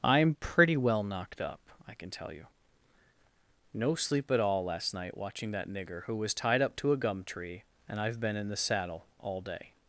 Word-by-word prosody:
I'm 155 +4 +7
pretty 170 -3 +6
well 115 -5 +3
knocked 95 -3 -7
up, - - -6 0.3
I - - -13
can - - -13
tell - - -9
you. - - -15 1.3
No 135 +9 +1
sleep 140 -4 0
at 125 - +6
all 100 -3 +2
last 90 +2 -2
night 90 -1 -8
watching 105 +2 -6
that 100 - -4
nigger 90 -3 -8
who 115 - -3
was 110 -1 0
tied 120 +3 +3
up 135 - +1
to 145 +1 +3
a - - 0
gum 100 -7 -2
tree, 90 -1 -9 0.2
and 105 - -6
I've 115 +2 -2
been 105 -2 -1
in 105 0 -4
the 105 - -5
saddle 85 -4 -1
all 95 -1 -5
day.' 95 - -10
105 Hz, 205 wpm, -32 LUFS, 95-125 Hz, 1.3 s, I'm